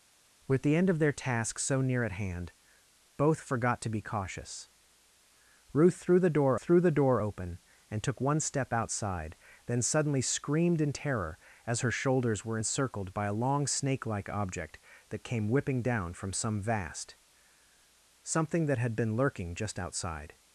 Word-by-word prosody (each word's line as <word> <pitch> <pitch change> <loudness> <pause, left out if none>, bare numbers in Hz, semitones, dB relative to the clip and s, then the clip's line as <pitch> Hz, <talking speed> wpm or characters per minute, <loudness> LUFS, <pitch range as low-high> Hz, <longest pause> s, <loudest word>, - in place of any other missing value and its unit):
With 135 -1 +2
the 150 0 +4
end 185 +4 +4
of 165 - +2
their 150 -3 +4
task 115 -4 -2
so 135 -1 +1
near 125 -2 +1
at 110 -4 -2
hand, 90 -4 -7 0.6
both 155 +2 +3
forgot 125 -2 0
to 115 - -3
be 110 -1 -3
cautious. 100 -4 -7 1.0
Ruth 165 +6 +6
threw 180 0 +5
the 185 -4 +3
door 135 -4 +4
threw 175 +1 +5
the 175 -4 +3
door 130 -5 +5
open 95 -4 -6 0.3
and 105 0 -5
took - - -3
one 145 +4 +2
step 135 -4 -1
outside, 95 -7 -3 0.3
then 120 +1 -1
suddenly 150 +1 +2
screamed 160 +7 +2
in 150 -2 +1
terror 120 - -3 0.3
as 115 0 -1
her 120 - +1
shoulders 125 -5 +1
were 110 0 -3
encircled 110 -4 -2
by 105 -1 -2
a 100 - -2
long 135 +6 0
snake 135 -1 0
like 105 -3 -5
object 90 -5 -6 0.3
that - - -10
came 110 -4 -2
whipping 135 0 +1
down 115 -9 -2
from 95 +1 -8
some 105 +1 -1
vast 105 -7 -4 1.1
something 160 0 0
that 140 -2 +2
had 120 -1 -1
been 110 -1 -1
lurking 100 -11 -1
just 105 -1 -6
outside. - - -6
120 Hz, 170 wpm, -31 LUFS, 105-140 Hz, 1.1 s, Ruth